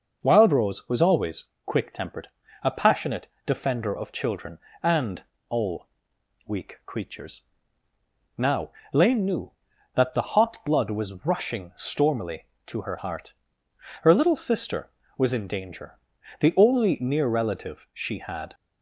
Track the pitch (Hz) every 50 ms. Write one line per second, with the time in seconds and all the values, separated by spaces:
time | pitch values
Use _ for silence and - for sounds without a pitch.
0 | _ _ _ _ - 131 151 202 226 202 151 127 110 101 95 - - - 123 120
1 | 160 190 180 123 92 82 80 - - _ _ _ _ - - 139 - - - -
2 | 95 87 - - - - _ _ _ _ - - - 135 - - - 214 - -
3 | - 156 117 92 - _ _ _ _ - 135 - - 139 127 120 107 107 98 -
4 | 107 - - - - 123 104 90 - 85 85 - _ - - - - 170 170 156
5 | 131 107 92 - - _ _ _ _ _ 117 120 110 95 85 - - _ _ _
6 | _ _ _ _ _ _ _ _ _ - 107 95 - - - _ _ - - 113
7 | 95 _ - - 73 80 - - _ _ _ _ _ _ _ _ _ _ _ _
8 | _ _ _ _ _ _ _ - 120 139 143 101 80 - _ - - - - 135
9 | 170 233 262 226 190 190 185 98 92 90 _ _ _ _ _ _ _ _ _ 127
10 | 127 - - 127 - - - 202 226 226 - - _ 151 151 139 113 95 107 104
11 | 110 95 98 90 - 156 180 - - - 131 101 90 90 _ - - - - -
12 | 147 156 147 117 92 85 82 80 _ _ _ _ _ - - 110 - 104 92 -
13 | - 95 85 78 - - _ _ _ _ _ _ _ _ _ _ - - - -
14 | - 160 175 226 311 349 320 - - - 226 - - - - 78 - _ _ _
15 | _ _ _ - 131 120 127 117 101 90 107 98 92 92 87 - - - - _
16 | _ _ _ _ _ - - _ - 151 - - 202 240 262 247 226 196 165 -
17 | 127 127 139 156 147 120 113 113 117 110 98 - - 92 73 - - _ _ -
18 | - - 123 - - - 87 82 80 82 - _ _ _ _ _